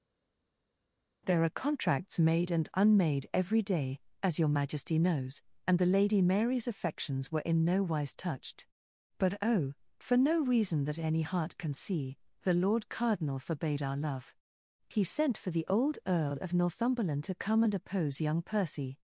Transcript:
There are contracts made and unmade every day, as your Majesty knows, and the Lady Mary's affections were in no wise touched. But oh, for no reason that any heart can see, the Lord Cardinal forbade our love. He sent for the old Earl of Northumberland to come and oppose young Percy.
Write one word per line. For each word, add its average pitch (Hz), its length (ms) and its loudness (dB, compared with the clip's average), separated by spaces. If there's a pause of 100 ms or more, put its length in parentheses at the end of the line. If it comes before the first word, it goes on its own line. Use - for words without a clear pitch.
(1300)
There 165 180 4
are - 180 -2
contracts 190 560 -2
made 165 320 2
and 165 240 0
unmade 185 580 4
every 185 300 0
day, 143 360 -2 (240)
as 175 160 0
your 156 120 4
Majesty 147 480 0
knows, 151 440 -2 (240)
and 180 120 2
the 175 80 2
Lady 202 340 2
Mary's 220 480 0
affections 139 640 -4
were 156 80 -2
in 165 240 0
no 180 180 2
wise 156 300 -2
touched. - 540 -8 (500)
But 185 240 0
oh, 190 320 0 (280)
for - 180 2
no 302 260 2
reason 214 400 2
that 151 140 -4
any 160 240 0
heart 175 380 -2
can 147 160 -4
see, 139 440 -4 (240)
the 185 100 2
Lord 196 360 0
Cardinal 170 500 -2
forbade 147 440 -2
our 139 140 -2
love. 139 380 -6 (540)
He 208 160 0
sent 294 320 0
for - 140 -6
the 160 180 0
old 254 280 0 (120)
Earl 151 320 0
of 170 120 -4
Northumberland 175 720 0
to 185 100 -6
come 220 280 0
and 214 120 2
oppose 175 460 -2
young 156 220 0
Percy. 151 560 -4 (180)